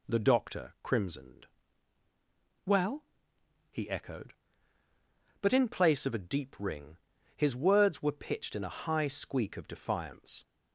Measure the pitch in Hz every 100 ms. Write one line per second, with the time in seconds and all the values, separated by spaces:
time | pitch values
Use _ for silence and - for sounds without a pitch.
0 | - 113 107 120 - - 62 _ - 120
1 | 95 71 65 64 - _ _ _ _ _
2 | _ _ _ _ _ _ - 196 185 285
3 | _ _ _ _ _ _ _ - 101 95
4 | - 85 - - _ _ _ _ _ _
5 | _ _ _ _ 196 262 254 - 175 143
6 | 131 110 87 143 135 - 98 76 71 78
7 | _ _ _ - 147 123 165 202 202 156
8 | 147 143 - 143 - 107 92 - - 160
9 | 147 - - 135 101 - 80 - - 98
10 | 78 67 - - - _ _